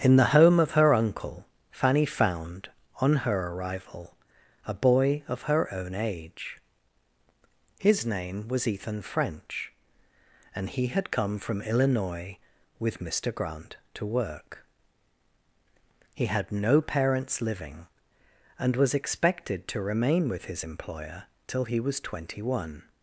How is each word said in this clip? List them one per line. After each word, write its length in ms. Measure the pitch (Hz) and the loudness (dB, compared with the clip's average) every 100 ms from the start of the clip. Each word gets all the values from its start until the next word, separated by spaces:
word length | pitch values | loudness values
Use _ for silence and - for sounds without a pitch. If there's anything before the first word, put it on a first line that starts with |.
In 120 | 131 | 8
the 180 | 131 113 | 8 8
home 260 | 151 170 175 | 8 8 8
of 120 | 156 | 4
her 240 | 156 156 | 4 6
uncle, 500 | 117 113 - - 90 - _ _ | 6 2 -2 -10 -10 -18 _ _
Fanny 380 | - 131 143 151 | -2 2 2 0
found, 640 | - 107 85 82 90 - _ _ - | 2 2 2 -6 -12 -14 _ _ 0
on 160 | 139 151 | 2 2
her 320 | 123 98 87 | 2 -2 -2
arrival, 680 | 87 92 95 - 87 87 _ _ _ _ _ | -4 -4 -6 -8 -14 -14 _ _ _ _ _
a 80 | - | -8
boy 480 | 95 131 127 139 147 - | 2 4 4 2 0 -4
of 160 | 127 | -6
her 280 | - 151 - | 0 0 0
own 220 | 95 90 | -6 -6
age. 640 | 95 113 87 80 - - - _ _ _ _ _ _ _ _ _ _ _ _ | -4 -4 -4 -10 -12 -14 -14 _ _ _ _ _ _ _ _ _ _ _ _
His 260 | 196 214 | 2 4
name 440 | 117 98 90 98 110 | 0 -2 -2 -6 -2
was 200 | 127 117 | -2 0
Ethan 360 | 98 - 107 | -2 -4 -6
French; 680 | - - 123 78 - - - _ _ _ _ _ _ _ - | -4 -2 -2 -4 -10 -10 -12 _ _ _ _ _ _ _ -12
and 160 | - 95 | -6 -4
he 160 | - 123 | -2 0
had 240 | 180 185 | -2 -2
come 260 | - 101 104 | -2 0 -4
from 240 | - 101 | -4 -4
Illinois 800 | 107 117 135 123 92 85 90 95 _ _ _ _ | 0 2 4 2 0 -6 -10 -14 _ _ _ _
with 200 | 113 - | -4 -2
Mister 320 | 85 - 123 | -6 -4 -4
Grant 460 | - 85 78 - - _ | -4 -6 -6 -12 -20 _
to 100 | - | -8
work. 640 | 104 120 95 73 _ - _ _ _ _ _ _ _ _ _ _ _ _ _ _ _ | -4 -2 -2 -8 _ -20 _ _ _ _ _ _ _ _ _ _ _ _ _ _ _
He 100 | - | -4
had 260 | 117 107 98 | 0 0 -2
no 300 | 101 104 147 | -2 4 4
parents 580 | 151 143 135 131 131 - | 2 0 2 0 -2 -4
living, 460 | 113 98 76 76 87 _ _ _ _ _ _ - | -4 -4 -10 -14 -20 _ _ _ _ _ _ -4
and 180 | 127 | -2
was 200 | 120 135 | 2 2
expected 720 | 139 - - 170 180 - 92 - | 0 -4 0 0 0 -6 -6 -4
to 140 | 110 | -6
remain 480 | 98 110 123 170 147 | -2 0 2 2 0
with 160 | 90 | -4
his 200 | - 87 | -6 -8
employer 640 | 80 78 - 80 78 85 - _ - | -8 -10 -10 -10 -10 -12 -18 _ -6
till 160 | 127 | -4
he 160 | 117 117 | 0 0
was 180 | 127 135 | -2 -4
twenty 420 | - 85 80 - | -6 -8 -8 -6
one. 420 | 113 123 82 73 - _ | -4 -2 -4 -10 -18 _